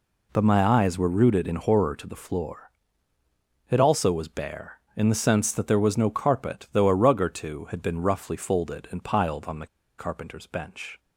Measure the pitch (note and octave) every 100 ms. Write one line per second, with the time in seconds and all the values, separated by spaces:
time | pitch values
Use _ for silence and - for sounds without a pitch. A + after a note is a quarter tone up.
0 | _ _ _ G#2+ G#2+ G2+ G2 A#2+ G2 F2+
1 | F2+ F#2 B2 G2 E2 E2+ - A2 E2+ C#2+
2 | F2 - - F#2 D#2 - - _ _ _
3 | _ _ _ _ _ _ _ B2+ C#3 D3+
4 | F#2+ E2 D#2+ - D2 D2+ - - _ -
5 | G#2+ A2 - G#2+ G#2 - G#2+ G#2+ G#2 G#2+
6 | A2 - D3 B2+ - - - G#2 G2+ F#2+
7 | B2+ A2 F2 - D#2+ D2 - F2 F2+ E2+
8 | F2+ G2 - E2+ - F#2 E2 D2 - F2+
9 | - G#2+ F2 D2 - D#2 D#2+ _ _ _
10 | F2+ D#2+ E2 - - G2 D#2 - - -
11 | _